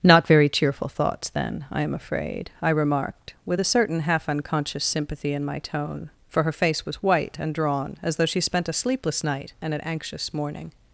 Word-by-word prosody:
"Not 170 Hz, -2 st, +10 dB
very 150 Hz, -3 st, +8 dB
cheerful 140 Hz, -1 st, +1 dB
thoughts, -, -, -2 dB
then, -, -, -4 dB
I -, -, -1 dB
am -, -, -2 dB
afraid," -, -, -5 dB
I 165 Hz, -, +3 dB
remarked, 145 Hz, -3 st, -1 dB
with 180 Hz, +2 st, 0 dB
a -, -, +2 dB
certain 200 Hz, -6 st, +3 dB
half 160 Hz, 0 st, +1 dB
unconscious 145 Hz, -1 st, -1 dB
sympathy 145 Hz, -2 st, -1 dB
in 145 Hz, 0 st, -3 dB
my 145 Hz, -, -4 dB
tone. 150 Hz, +1 st, -6 dB, 0.2 s
For 160 Hz, -, +2 dB
her 160 Hz, -, 0 dB
face 160 Hz, 0 st, +1 dB
was -, -, -7 dB
white 185 Hz, -6 st, +2 dB
and 155 Hz, -1 st, -3 dB
drawn, 145 Hz, -3 st, -1 dB
as 165 Hz, -1 st, -1 dB
though 165 Hz, -, +3 dB
she 180 Hz, +3 st, 0 dB
spent 175 Hz, 0 st, +1 dB
a -, -, -1 dB
sleepless 245 Hz, -, -1 dB
night 140 Hz, -2 st, -3 dB
and 160 Hz, -1 st, -3 dB
an 150 Hz, -, -4 dB
anxious 160 Hz, 0 st, -5 dB
morning. 145 Hz, -, -6 dB
155 Hz, 205 wpm, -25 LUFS, 145-165 Hz, 0.2 s, Not